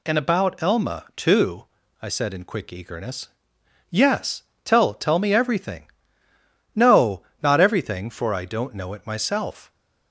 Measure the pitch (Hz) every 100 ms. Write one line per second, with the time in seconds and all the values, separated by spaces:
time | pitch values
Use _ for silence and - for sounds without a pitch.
0 | - 151 139 175 190 - 165 226 135 82
1 | - - - 220 110 87 - _ _ _
2 | 107 - 110 92 90 110 - 90 87 85
3 | 104 - - _ _ _ _ _ _ 175
4 | 277 202 - - _ _ - 233 151 101
5 | - 170 202 208 247 220 - 82 - _
6 | _ _ _ _ _ _ _ 214 247 196
7 | 113 95 _ _ 143 143 196 214 - 92
8 | 107 - 117 95 90 110 135 95 92 104
9 | - 107 - 208 160 - - _ _ _
10 | _